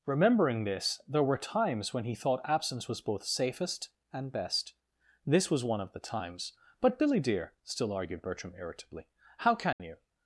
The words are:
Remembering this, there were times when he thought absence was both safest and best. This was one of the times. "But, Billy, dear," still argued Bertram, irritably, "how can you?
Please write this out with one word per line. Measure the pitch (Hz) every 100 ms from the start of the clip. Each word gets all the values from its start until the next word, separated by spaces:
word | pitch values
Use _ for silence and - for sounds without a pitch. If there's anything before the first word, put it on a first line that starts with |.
Remembering | - 139 208 240 156 113
this, | 104 95 - - -
there | 151
were | 139 135
times | - 214 220 113 101
when | 127
he | 113
thought | 110 139 131
absence | - 156 - 127 -
was | 113
both | - 101
safest | - - 131 123 180 - - _ _
and | 135 135
best. | 113 90 - - _ _ _ _ _ -
This | 165 -
was | 147
one | 120 107
of | 95
the | -
times. | - - 90 90 - _ _ _
"But, | 254 -
Billy, | 302 247
dear," | 127 98 80 _
still | - - 113
argued | 98 90 87
Bertram, | 92 90 92
irritably, | 90 85 - - 82 - _ - -
"how | 233
can | 226 180 127
you? | 85 82 _ _